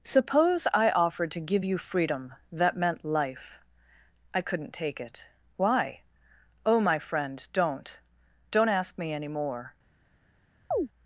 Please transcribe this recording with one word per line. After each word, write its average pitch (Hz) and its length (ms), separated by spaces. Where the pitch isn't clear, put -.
"Suppose 320 680
I 220 160
offered 170 440
to 175 60
give 185 240
you 190 160
freedom 147 560
that 175 240
meant 175 260
life?" 151 560
"I 185 60
couldn't 147 340
take 151 280
it." - 280
"Why?" 190 460
"Oh, 226 140
my 175 200
friend, 143 520
don't 160 480
don't 220 180
ask 185 300
me 165 120
any 147 180
more." 139 440